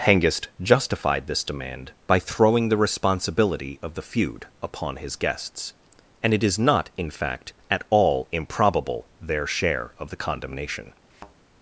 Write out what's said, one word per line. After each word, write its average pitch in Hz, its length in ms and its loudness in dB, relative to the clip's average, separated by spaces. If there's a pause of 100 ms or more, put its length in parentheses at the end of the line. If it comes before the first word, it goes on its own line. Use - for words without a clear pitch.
Hengist 85 420 4 (120)
justified 90 680 2
this 73 160 -4
demand 65 500 -10 (140)
by 92 100 6
throwing 113 520 4
the 107 80 4
responsibility 92 1040 0
of 80 100 -8
the 80 80 -8
feud 71 460 -4 (120)
upon - 360 -8
his 69 200 -10
guests; - 580 -6 (500)
and 113 100 4
it 107 100 2
is 98 140 2
not, 113 400 2
in 80 140 -6
fact, - 420 -8 (160)
at 98 220 -2
all 82 400 4
improbable 80 760 0 (120)
their 78 240 -2
share 71 540 -2
of 73 120 -10
the - 80 -10
condemnation. 67 760 -8 (680)